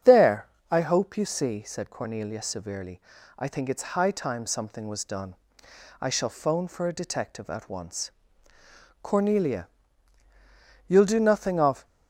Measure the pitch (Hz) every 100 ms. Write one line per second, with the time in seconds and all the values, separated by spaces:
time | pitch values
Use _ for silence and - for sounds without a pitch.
0 | - 247 139 104 - _ _ 170 156 175
1 | 196 - 202 - 135 107 - - 101 -
2 | 113 110 107 107 - 110 101 98 92 87
3 | _ - - - 135 156 131 131 - 180
4 | 190 202 143 120 117 - 110 - 107 104
5 | - 98 95 92 _ _ - - - -
6 | 131 - 120 - 156 165 180 - 175 165
7 | 175 135 107 - 101 90 - 92 85 -
8 | - _ _ _ _ _ - - - _
9 | - 202 202 208 160 101 90 _ _ _
10 | _ _ _ _ _ _ _ _ _ 185
11 | 196 226 214 208 196 175 147 127 _ _